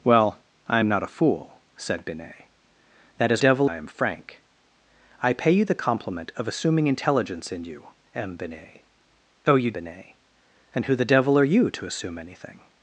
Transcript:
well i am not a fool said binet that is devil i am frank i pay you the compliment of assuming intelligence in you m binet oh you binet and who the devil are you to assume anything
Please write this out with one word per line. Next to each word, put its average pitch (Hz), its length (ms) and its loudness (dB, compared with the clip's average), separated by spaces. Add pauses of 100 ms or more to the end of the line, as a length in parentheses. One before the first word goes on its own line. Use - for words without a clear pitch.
well 110 360 4 (280)
i 117 120 2
am 107 100 2
not 101 160 0
a - 100 -12
fool - 460 -2 (160)
said - 300 -6
binet 82 400 -12 (720)
that 117 140 0
is 120 120 2
devil 135 340 4
i 82 100 0
am 78 140 -12
frank - 520 -8 (800)
i 127 120 2
pay 160 180 0
you 202 140 4
the 196 100 -2
compliment 101 640 -4
of 113 100 -6
assuming 160 400 0
intelligence 123 640 -2
in 87 140 -8
you 78 240 -14 (260)
m 98 220 -8
binet 82 480 -14 (640)
oh 139 80 6
you 120 160 0
binet 87 440 -14 (600)
and 123 120 -4
who 135 100 0
the 123 80 -2
devil 135 340 4
are 143 60 6
you 185 260 4
to - 160 -10
assume 87 300 -10
anything 87 460 -18 (200)